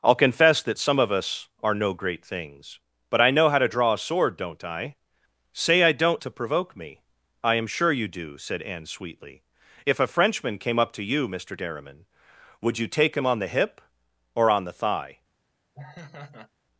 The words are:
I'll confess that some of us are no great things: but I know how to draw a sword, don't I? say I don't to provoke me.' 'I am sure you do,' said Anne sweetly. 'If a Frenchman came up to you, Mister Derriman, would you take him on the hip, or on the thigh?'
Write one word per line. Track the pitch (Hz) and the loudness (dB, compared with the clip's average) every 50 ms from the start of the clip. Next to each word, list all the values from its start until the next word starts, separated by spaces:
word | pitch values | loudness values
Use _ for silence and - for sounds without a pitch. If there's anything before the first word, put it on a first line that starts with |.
| - | 4
I'll | - 123 | 4 4
confess | - 143 131 120 - 160 160 151 - - | 4 4 2 4 6 6 6 6 4 0
that | 120 107 - | -4 -4 -2
some | - 151 143 | 0 0 2
of | 139 123 101 | 2 2 2
us | 101 95 - - - - - _ _ _ | 2 0 0 -2 -8 -8 -12 _ _ _
are | - 107 104 | -2 -2 0
no | 104 107 101 92 | 2 0 -2 -2
great | 82 98 92 87 80 _ | -2 -4 -4 -4 -4 _
things: | - 98 90 80 73 71 71 - - - _ _ _ _ _ _ _ | -8 -8 -8 -8 -10 -14 -20 -20 -20 -20 _ _ _ _ _ _ _
but | 120 113 | 2 4
I | 120 127 | 4 4
know | 135 151 160 151 | 6 6 4 6
how | 143 139 | 4 4
to | 131 | 2
draw | 113 113 123 120 117 107 | 2 2 2 2 2 2
a | 104 | 0
sword, | - - 160 185 165 127 90 | -2 -2 0 0 0 0 0
don't | - 95 87 80 _ - | -4 -8 -8 -8 _ -10
I? | 85 82 85 107 143 - _ _ _ _ _ _ _ _ _ _ _ _ | -8 -8 -8 -8 -10 -12 _ _ _ _ _ _ _ _ _ _ _ _
say | - - - 170 180 175 | -4 0 2 4 6 6
I | 165 | 4
don't | 151 120 160 170 170 - | 4 4 2 2 2 0
to | - 123 | -4 -10
provoke | - - 123 110 143 175 180 - _ | -8 -6 -4 -2 -2 -2 -2 -4 _
me.' | 95 82 73 - _ _ _ _ _ _ _ _ _ - | -14 -14 -14 -16 _ _ _ _ _ _ _ _ _ 0
'I | 117 113 | 0 0
am | 117 113 107 | 0 -2 -4
sure | - - 170 170 | -4 0 0 0
you | 151 127 110 104 | 0 0 -4 -6
do,' | 87 92 82 78 71 | -6 -10 -10 -10 -12
said | 69 - - 101 87 | -14 -8 -8 -8 -6
Anne | 78 107 92 82 80 | -6 -8 -10 -10 -12
sweetly. | - - - 95 85 - _ 82 71 65 _ _ _ _ _ _ _ _ - _ | -14 -12 -12 -12 -12 -12 _ -18 -20 -20 _ _ _ _ _ _ _ _ -6 _
'If | 143 135 - | -2 0 0
a | 135 113 | 0 0
Frenchman | - 170 180 220 - - - 127 104 98 | 2 2 2 2 0 -2 -6 -6 -6 -4
came | - 120 117 117 | -4 -2 0 0
up | 117 113 - | 0 0 -2
to | - 101 | -10 -6
you, | 101 131 151 135 101 | -4 -2 -4 -2 -4
Mister | 92 87 - - | -6 -10 -10 -12
Derriman, | 98 - 92 85 80 73 71 71 69 71 - _ _ _ _ _ - - - - _ _ | -10 -8 -8 -8 -8 -10 -14 -18 -20 -20 -20 _ _ _ _ _ -20 -20 -20 -20 _ _
would | - 117 117 117 | -4 -4 -2 -2
you | 117 104 | -6 -4
take | - 156 151 156 - | 0 0 0 2 0
him | 147 131 | -2 0
on | 127 123 110 | 0 0 0
the | 98 92 104 | -2 -2 0
hip, | 131 185 - _ - _ _ _ _ _ _ _ _ _ _ _ | -2 -2 -2 _ -20 _ _ _ _ _ _ _ _ _ _ _
or | 117 113 113 | 2 4 4
on | 104 101 92 | 4 2 0
the | 87 | -6
thigh?' | 85 - 117 107 98 82 69 69 71 _ _ _ _ _ _ _ _ _ _ _ _ 139 139 139 - 175 165 143 - 147 147 135 120 113 110 _ _ _ _ _ _ | -8 -4 -2 -2 -2 -2 -6 -10 -18 _ _ _ _ _ _ _ _ _ _ _ _ -20 -20 -20 -20 -20 -20 -20 -18 -20 -20 -20 -20 -20 -20 _ _ _ _ _ _